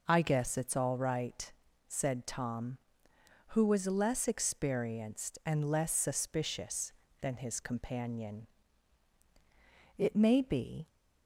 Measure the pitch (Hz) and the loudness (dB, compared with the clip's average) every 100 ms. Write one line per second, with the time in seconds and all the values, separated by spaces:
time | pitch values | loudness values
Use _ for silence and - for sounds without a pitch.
0 | - 170 160 135 120 - 123 135 127 127 | 6 4 6 2 2 -4 -2 0 0 2
1 | 131 123 123 - - - _ _ _ - | 0 0 -4 -8 -14 -14 _ _ _ -2
2 | 147 127 - - 120 117 120 131 _ _ | 0 0 -4 -4 -4 -4 -6 -8 _ _
3 | _ _ - - - 220 214 208 190 190 | _ _ -20 -20 -2 2 4 4 2 0
4 | 208 254 - - - - 143 127 117 113 | 0 0 -2 0 -2 0 0 0 -2 -4
5 | 110 - - - - 151 147 156 160 - | -8 -8 -10 -6 -2 0 2 0 0 0
6 | - - - 160 151 - - - - - | 0 -2 -2 -2 -4 -6 -6 -6 -8 -10
7 | _ _ 135 120 123 - - 120 - 123 | _ _ -6 -4 -6 -6 -4 -6 -4 -4
8 | 120 117 110 104 113 _ _ _ _ _ | -4 -6 -8 -10 -14 _ _ _ _ _
9 | _ _ _ _ _ _ - - - - | _ _ _ _ _ _ -20 -20 -20 -2
10 | 135 208 220 262 262 139 120 131 160 _ | 2 6 6 6 4 -2 -2 -8 -12 _
11 | _ _ | _ _